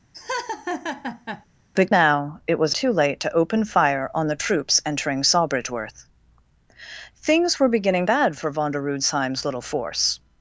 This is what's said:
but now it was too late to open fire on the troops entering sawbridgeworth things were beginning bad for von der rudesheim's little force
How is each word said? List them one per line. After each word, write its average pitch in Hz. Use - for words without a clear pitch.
but 190
now 151
it -
was 156
too 262
late 147
to -
open 170
fire 143
on 156
the 151
troops 147
entering 139
sawbridgeworth 127
things 330
were 262
beginning 190
bad 220
for 156
von 147
der 143
rudesheim's 139
little 131
force -